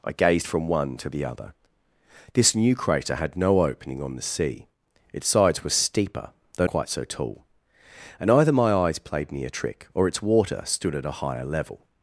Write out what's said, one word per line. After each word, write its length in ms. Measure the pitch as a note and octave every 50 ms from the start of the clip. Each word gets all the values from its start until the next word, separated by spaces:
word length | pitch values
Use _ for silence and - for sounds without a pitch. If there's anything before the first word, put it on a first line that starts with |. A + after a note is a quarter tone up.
| -
I 80 | - D2
gazed 340 | - F#2 F2 F2 E2+ -
from 200 | - - D#2+ D#2+
one 300 | E2 E2+ D#2 C#2+ C2+ B1+
to 120 | A#1+ - D2
the 160 | B1+ D2 C#2+
other. 280 | B1+ B1 - G1+ G1+ - _ _ _ _ _ _ _ _ _ _ _ - - - - _
This 220 | B2+ A#2 - -
new 200 | A2 A2+ B2 B2+
crater 400 | - - - D#2+ C#2 - - C#2
had 200 | C#2 D#2+ D2+ -
no 280 | F2+ F#2 F#2+ G2 F#2+ E2+
opening 380 | C#2+ - _ - C#2 C2 C2+
on 140 | C#2+ C2 C2
the 60 | B1+
sea; 460 | - - - - E2 C#2+ A#1 - - _ _ _ _ _ _ _ _ _ -
its 140 | - -
sides 360 | - - A2 G2 F2+ D#2+ - -
were 60 | D2+
steeper, 600 | - - - - - G#2+ G2+ F#2+ - - - - _ _ _ _ -
though 100 | - F2+
quite 240 | F2+ - D#2+ - -
so 160 | - - A#1+
tall; 400 | - - - C2+ A1+ - - _ _ _ _ _ _ _ _ _ - - - - - - _
and 120 | - G#2
either 220 | A#2+ C#3+ D#3 D#3 C#3+
my 200 | B2+ A#2+ A2 G#2
eyes 260 | F#2 F2+ E2+ D#2+ -
played 320 | _ - - D2+ D2 -
me 140 | D2 C#2 B1+
a 40 | B1+
trick 380 | - - - A#1+ G1+ _ - _ _
or 140 | - F#2+
its 160 | F2+ - - G#2
water 380 | G#2 A2 A2+ G2 - - G1+ -
stood 300 | - - - - F2+ C#2+
at 100 | C#2+ C2
a 60 | D2
higher 340 | D2+ - - C#2 B1+ A#1+ B1
level. 400 | C#2 D#2 D#2 C#2+ - G1+ - _ _ _ _